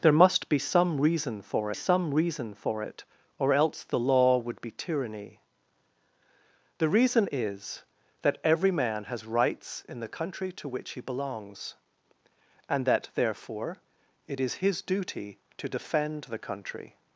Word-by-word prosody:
There 160 Hz, -, +8 dB
must 180 Hz, +5 st, +7 dB
be 145 Hz, -, +4 dB
some 175 Hz, +1 st, +3 dB
reason 145 Hz, -8 st, +1 dB
for 105 Hz, +2 st, -2 dB
some 180 Hz, -1 st, +2 dB
reason 150 Hz, -8 st, 0 dB
for 110 Hz, +1 st, -3 dB
it, -, -, -9 dB, 0.3 s
or 135 Hz, +1 st, +4 dB
else 150 Hz, +2 st, +2 dB
the -, -, -1 dB
law 130 Hz, 0 st, +6 dB
would 120 Hz, -1 st, -6 dB
be 115 Hz, -, -8 dB
tyranny. 115 Hz, -, -5 dB, 1.4 s
The 160 Hz, -, +3 dB
reason 230 Hz, +2 st, +5 dB
is, 105 Hz, -7 st, -4 dB, 0.4 s
that -, -, +3 dB
every 165 Hz, +5 st, +5 dB
man 110 Hz, -, 0 dB
has 115 Hz, 0 st, -7 dB
rights 120 Hz, +2 st, 0 dB
in 120 Hz, -, -9 dB
the 115 Hz, -, -5 dB
country 185 Hz, +5 st, -5 dB
to 165 Hz, -5 st, -9 dB
which 130 Hz, -1 st, -6 dB
he -, -, -8 dB
belongs; 125 Hz, -6 st, -6 dB, 1.0 s
and -, -, +1 dB
that, -, -, +3 dB
therefore, -, -, -2 dB, 0.5 s
it 135 Hz, -1 st, -5 dB
is 130 Hz, -2 st, 0 dB
his 195 Hz, -1 st, +1 dB
duty 180 Hz, -, -4 dB, 0.2 s
to -, -, -4 dB
defend 150 Hz, -1 st, -2 dB
the 115 Hz, -3 st, -6 dB
country. 100 Hz, -2 st, -8 dB
135 Hz, 150 wpm, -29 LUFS, 115-165 Hz, 1.4 s, There